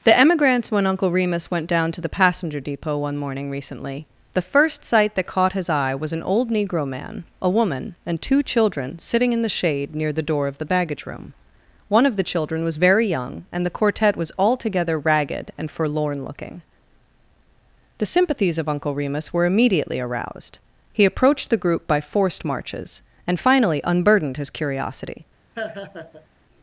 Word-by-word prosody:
THE 225 +1 +8
EMIGRANTS 265 -5 +5
WHEN 200 -2 +2
Uncle 190 -1 0
Remus 180 -1 0
went 170 -2 -2
down 165 -2 +1
to 170 - -6
the 165 - -4
passenger 180 -5 +1
depot 145 +2 -5
one 145 0 -3
morning 140 0 -6
recently, 140 +1 -8 0.3
the 185 - +1
first 290 - +2
sight 215 -2 +3
that 185 -1 -1
caught 185 0 +1
his 190 -3 -4
eye 140 -4 +1
was 155 +3 -4
an 165 0 -4
old 230 +6 0
negro 195 -9 -1
man, 130 +5 -9
a 180 - +1
woman, 185 - 0
and 170 -1 -4
two 275 - +3
children 200 - 0
sitting 235 +7 +2
in 230 -1 0
the 225 - 0
shade 145 -7 -1
near 155 0 -2
the 160 +2 -3
door 145 -2 -1
of 140 0 -7
the 155 - -6
baggage 175 -3 -1
room. - - -12 0.5
One 225 +6 +5
of 240 -7 -2
the 190 - +2
children 160 -2 -2
was 165 -2 -1
very 190 +7 +5
young, 135 -7 -4
and 175 0 -2
the 180 - -3
quartet 210 0 +2
was 165 -1 -4
altogether 190 -6 +1
ragged 155 -1 0
and 155 - -6
forlorn 150 -3 -3
looking. 145 +5 -12 1.4
The - - -1
sympathies 265 - +2
of 160 -1 -2
Uncle 145 -1 -3
Remus 145 +3 -4
were 175 0 +3
immediately 190 - +2
aroused. 125 -1 -6 0.3
He 205 - +4
approached 265 +8 +3
the 230 - +3
group 170 -4 -1
by 150 -1 +3
forced 185 +5 0
marches, - - -5 0.3
and 180 0 +1
finally 235 - +4
unburdened 175 -5 +3
his 145 -1 -2
curiosity. 140 +1 -6
170 Hz, 175 wpm, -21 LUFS, 150-205 Hz, 1.4 s, THE